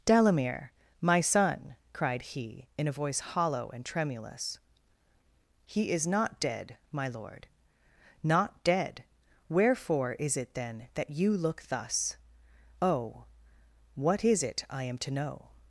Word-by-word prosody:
'Delamere! 165 - +5 0.3
my 175 0 +6
son!' 190 -7 +3 0.2
cried 125 -1 -1
he, 125 -2 -10
in 150 +1 0
a - - +1
voice 145 -1 -1
hollow 160 -9 -1
and 125 -1 -12
tremulous. 140 -9 -4 1.1
'He 215 0 -1
is 170 -1 +2
not 205 +5 +1
dead, - - -3
my 140 -3 -3
Lord.' 115 -5 -11 0.8
'Not 165 +5 +3
dead! 175 +1 +2 0.4
wherefore 165 - +3
is 145 +3 0
it 130 -4 -6
then 120 -1 -7
that 150 0 -4
you 195 +7 +2
look 160 -2 -2
thus? - - -1 0.6
Oh! 145 -12 0 0.7
what 175 +10 +2
is 225 -4 +6
it - - -3
I 135 -2 -5
am 125 0 -5
to 140 - -4
know?' 140 - -5
150 Hz, 135 wpm, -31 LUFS, 125-175 Hz, 1.1 s, my